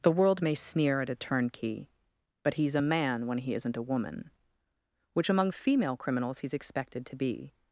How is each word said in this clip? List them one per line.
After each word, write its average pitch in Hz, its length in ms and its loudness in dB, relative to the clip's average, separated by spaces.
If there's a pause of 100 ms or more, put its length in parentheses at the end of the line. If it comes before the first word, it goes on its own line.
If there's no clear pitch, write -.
The 170 80 8
world 185 320 4
may 156 140 2
sneer 143 460 0
at 131 80 -4
a 123 60 -4
turnkey, 123 720 -2 (520)
but 147 120 0
he's 147 220 0
a 147 60 4
man 143 460 0
when 123 140 -2
he 127 160 -4
isn't 120 200 -4
a 117 60 -2
woman, 113 480 -4 (840)
which 170 140 2
among 190 220 4
female 190 480 0
criminals 127 420 -2
he's 139 140 -6
expected 131 540 -6
to - 80 -12
be. 131 380 -4 (180)